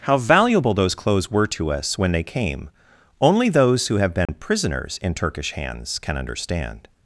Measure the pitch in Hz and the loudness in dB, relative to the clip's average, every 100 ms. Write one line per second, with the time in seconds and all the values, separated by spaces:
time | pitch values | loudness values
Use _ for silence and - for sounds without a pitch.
0 | - 139 117 175 240 214 123 101 92 - | 0 0 4 4 6 4 2 2 2 0
1 | - 101 - 104 107 - 80 71 - - | 0 0 2 0 0 -2 -2 -2 -4 -2
2 | 92 85 82 135 98 65 - _ _ _ | 0 0 -2 -4 -4 -6 -12 _ _ _
3 | _ _ 147 208 247 151 127 123 - 104 | _ _ 4 4 4 4 4 2 0 2
4 | 98 85 85 78 - 214 143 65 - - | 2 2 -2 -4 -4 -2 -2 -4 -8 -6
5 | 92 82 82 - 71 - 67 58 58 - | -4 -2 -4 -4 -8 -8 -8 -10 -10 -8
6 | - 71 64 58 - 87 60 55 - _ | -6 -6 -6 -8 -6 -6 -6 -10 -20 _